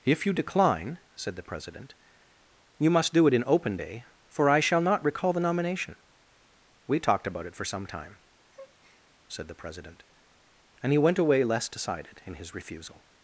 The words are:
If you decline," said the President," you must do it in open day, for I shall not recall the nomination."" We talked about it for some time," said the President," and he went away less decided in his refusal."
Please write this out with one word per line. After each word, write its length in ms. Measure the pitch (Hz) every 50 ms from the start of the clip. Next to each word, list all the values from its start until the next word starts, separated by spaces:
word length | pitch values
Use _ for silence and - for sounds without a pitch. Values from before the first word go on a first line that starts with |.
| _
If 220 | 131 147 - -
you 80 | 202
decline," 640 | 185 - - - - 190 196 160 101 80 85 117 175 - _ _ _
said 220 | - - 110 92
the 60 | 92
President," 520 | - - 90 78 - - 82 82 127 139 - _ _ _ _ _ _ _ _ _ _ _ _ _ _ _ _ _
you 120 | 147 160
must 220 | 170 170 160 -
do 140 | - 165 165
it 80 | 147 123
in 100 | 117 123
open 300 | 127 147 175 - 113 98
day, 300 | 85 78 78 95 120 - - _ _ _ _
for 180 | - - 147
I 120 | 143 143 151
shall 220 | 151 - 175 170
not 220 | 170 180 202 - 135
recall 300 | 147 143 - - 185 175
the 60 | 175
nomination."" 560 | 175 170 175 175 170 175 185 180 - - - _ _ _ _ _ _ _ _ _ _ _ _ _ _ _ _ _ _
We 140 | - 135 160
talked 260 | - - 104 95 -
about 200 | 98 87 87 82
it 100 | 87 -
for 100 | - 98
some 200 | - - 95 98
time," 320 | - - 85 76 - 104 - _ _ _ _ _ _ _ - 539 _ _ _ _ _ _ _ _ _ _ _ _ _
said 200 | - - - 82
the 60 | 85
President," 500 | - - 85 80 87 90 87 85 - - _ _ _ _ _ _ _ _ _ _ _ _ _ _ _
and 100 | - 127
he 60 | 147 147
went 200 | 143 165 180 190
away 260 | 170 151 139 131 131
less 240 | 113 113 117 - -
decided 540 | - - - - 90 80 - - - - -
in 80 | 98 87
his 200 | 76 85 85 -
refusal." 500 | 92 - - 87 80 82 - - - _ _ _ _